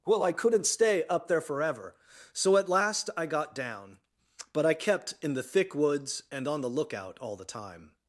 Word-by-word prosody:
Well, 440 +3 +3
I - - +3
couldn't 230 -4 +2
stay 210 -7 +4
up 170 -1 -2
there 170 -3 +2
forever; 150 +2 -4 0.4
so 190 0 +5
at 195 -1 +3
last 210 +3 +2
I 165 -1 -3
got 155 -1 -3
down, 100 -7 -9 0.5
but 155 0 +1
I 160 - +6
kept 185 +4 -1
in 150 -3 -3
the 130 - -3
thick 190 +9 0
woods 145 -1 0
and 135 0 -6
on 150 -1 -2
the 125 - -3
lookout 120 -9 -5
all 105 - -9
the 95 - -16
time. 90 -7 -13
150 Hz, 200 wpm, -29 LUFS, 130-190 Hz, 0.5 s, I